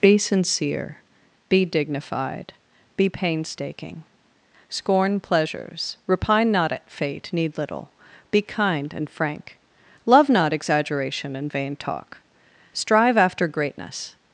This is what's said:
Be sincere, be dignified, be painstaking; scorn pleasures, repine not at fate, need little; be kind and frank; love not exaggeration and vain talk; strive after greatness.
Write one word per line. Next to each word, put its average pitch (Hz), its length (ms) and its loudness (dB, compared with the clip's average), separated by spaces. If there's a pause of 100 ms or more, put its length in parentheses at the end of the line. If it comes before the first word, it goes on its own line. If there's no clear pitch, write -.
Be 202 160 6
sincere, 165 800 -2 (500)
be 190 160 4
dignified, 147 880 -4 (440)
be 196 100 2
painstaking; 160 1000 -6 (640)
scorn 190 500 0
pleasures, - 880 -4
repine 214 460 2
not 175 200 2
at - 160 -8
fate, 147 460 -6
need 165 240 -2
little; - 340 -8 (380)
be 208 120 4
kind 170 520 -2
and 151 160 -6
frank; - 480 -6 (480)
love 277 240 8
not 170 240 4
exaggeration 147 840 -2
and 143 120 -6
vain 143 280 -4
talk; - 400 -8 (560)
strive 226 440 4
after 185 300 4
greatness. - 680 -6 (160)